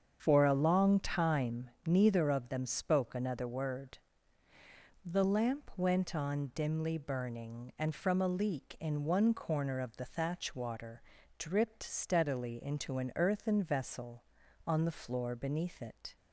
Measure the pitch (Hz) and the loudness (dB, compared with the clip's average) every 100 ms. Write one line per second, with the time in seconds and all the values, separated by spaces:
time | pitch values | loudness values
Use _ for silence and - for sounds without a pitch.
0 | _ _ - 143 143 139 156 185 196 202 | _ _ 4 6 6 4 4 6 6 4
1 | - - 165 151 120 117 123 _ 160 180 | 2 0 2 2 0 -4 -8 _ 2 4
2 | 214 185 147 139 120 131 127 - - 151 | 6 4 2 0 -2 -6 -4 -8 2 2
3 | 123 123 127 123 123 127 135 131 135 - | 2 -4 -4 -4 -4 -4 -4 -6 -10 -18
4 | _ _ _ _ _ - - - - _ | _ _ _ _ _ -20 -20 -20 -20 _
5 | 175 185 190 208 233 285 - - 180 185 | -4 0 2 2 2 0 -6 -2 2 2
6 | 185 160 143 143 139 - 151 156 160 160 | 0 -2 -2 -2 -2 -2 -2 0 -2 -4
7 | 139 131 123 117 113 117 123 - 156 - | -4 -4 -4 -6 -8 -10 -12 -4 -4 -2
8 | 190 185 185 180 208 160 _ - 151 147 | 0 2 0 0 0 -2 _ -8 -4 -2
9 | 147 185 226 220 - 151 139 131 127 - | 0 2 2 2 -2 -2 0 -2 -4 -8
10 | 123 - 165 175 - 131 120 113 113 117 | -8 -4 -4 -4 -8 -6 -6 -6 -10 -14
11 | - - - _ 151 190 226 - - - | -20 -20 -20 _ -2 0 0 -4 -10 -10
12 | - 175 147 127 123 117 143 147 - 131 | 0 2 2 0 -4 -6 -4 -4 -2 -4
13 | 127 - 180 208 - 208 180 139 127 - | -2 0 2 2 0 0 2 -2 -2 -10
14 | 120 120 _ _ - _ - 156 165 - | -12 -14 _ _ -20 _ -2 2 0 -2
15 | - 123 123 120 135 151 175 - 113 - | -6 -4 -2 -4 -2 -2 -4 -6 -12 -12
16 | - - _ | -18 -18 _